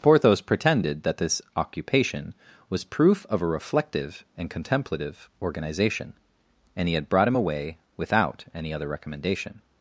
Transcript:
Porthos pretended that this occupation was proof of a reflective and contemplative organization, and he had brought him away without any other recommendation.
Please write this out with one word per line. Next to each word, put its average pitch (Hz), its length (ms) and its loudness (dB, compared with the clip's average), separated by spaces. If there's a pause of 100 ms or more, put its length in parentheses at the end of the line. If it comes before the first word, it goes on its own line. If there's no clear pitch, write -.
Porthos 139 400 6
pretended 95 640 0
that 80 140 -2
this - 240 -2 (140)
occupation - 760 -2 (360)
was 92 140 -4
proof 185 460 2
of 101 120 0
a 87 60 -2
reflective 80 760 -4 (120)
and 85 120 -8
contemplative 78 800 -4 (120)
organization, 80 720 -2 (640)
and 90 120 0
he 85 80 2
had 78 140 -2
brought 95 200 6
him 127 100 2
away 78 440 -2 (180)
without 85 560 0
any 80 200 -6
other 76 140 -6
recommendation. 76 760 -6 (200)